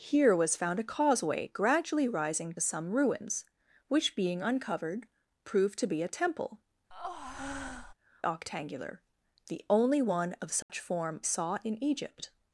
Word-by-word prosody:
Here 290 -8 +6
was 165 -2 +4
found 175 +2 -1
a - - -1
causeway 280 0 +2
gradually 310 -4 +3
rising 165 -4 -2
some 170 +6 0
ruins, 280 +2 +1 0.4
which 300 +1 +3
being 180 -3 -1
uncovered, 215 -3 -2 0.4
proved 200 -1 +1
to 245 - 0
be 160 -1 -2
a 175 - -1
temple, 310 - -3 1.6
octangular, - - -5 0.5
the - - -8
only 245 +7 +5
one 180 -5 0
of - - -8
such - - -1
form 165 -3 -4
saw 180 +3 +1
in 220 +2 -4
Egypt. 290 -1 -3
205 Hz, 130 wpm, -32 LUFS, 175-270 Hz, 1.6 s, Here